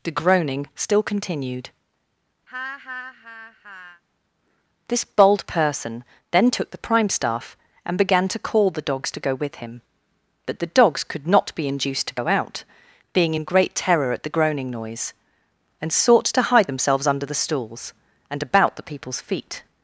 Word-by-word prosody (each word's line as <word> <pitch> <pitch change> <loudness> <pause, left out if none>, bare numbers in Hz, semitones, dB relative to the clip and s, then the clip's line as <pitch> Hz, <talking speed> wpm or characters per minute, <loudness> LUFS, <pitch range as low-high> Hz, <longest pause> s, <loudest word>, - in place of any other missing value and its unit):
The 170 - -4
groaning 150 -4 +1
still 210 0 +1
continued. 145 -12 -5 3.2
This 240 0 0
bold 200 0 +5
person 140 -7 -2 0.3
then 195 +8 +5
'took - - -3
the - - -15
prime 225 -2 +3
staff, 120 -7 -2 0.3
and 175 - -3
began 190 -1 +3
to 225 - -4
call 210 -3 +2
the 155 -4 -7
dogs 135 -2 -3
to - - -9
go 135 -1 -1
with 145 +1 -6
him;' 120 +1 -13 0.6
but - - -6
the 170 - -3
dogs 190 - +4
could 155 0 -9
not 200 +2 +3
be 155 -4 -4
induced 135 -1 -2
to - - -5
go - - -3
out, - - -1 0.5
being 170 -3 +2
in 155 0 -2
great 185 +3 +2
terror 150 -9 +2
at - - -6
the 155 - -7
groaning 150 -5 0
noise, 115 -1 -6 0.7
and 160 +1 -5
sought 235 +8 +5
to 255 -2 +2
hide 235 -8 +5
themselves 135 +1 0
under 140 0 +1
the 145 0 -2
stools, 120 -7 -4 0.3
and 145 +1 -6
about 195 +5 +3
the 175 - -14
people's 130 -3 -7
feet. - - -7
155 Hz, 160 wpm, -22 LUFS, 135-190 Hz, 3.2 s, bold